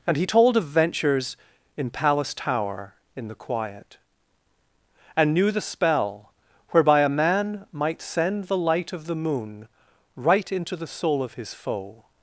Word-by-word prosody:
And 170 -4 +2
he 175 - +1
told 230 +5 +6
of 225 - +3
ventures 145 -4 +1 0.4
in 130 -5 -4
palace 145 0 +1
tower 100 -6 -4 0.2
in 125 -4 -9
the 110 - -11
quiet, 110 -3 -7 1.2
and 155 -1 +5
knew 195 +5 +3
the 215 0 -2
spell 105 - -1 0.4
whereby 150 -3 +6
a 145 - +4
man 195 +8 0
might 150 +2 -3
send 185 +4 -2
the 195 - 0
light 170 +1 0
of 165 -3 -9
the 170 - -3
moon 115 -10 -5 0.5
right 185 +5 +2
into 185 0 -4
the 165 0 -8
soul 150 -5 -1
of 125 - -7
his 115 -4 -10
foe. 100 +3 -8
155 Hz, 155 wpm, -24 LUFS, 125-175 Hz, 1.2 s, told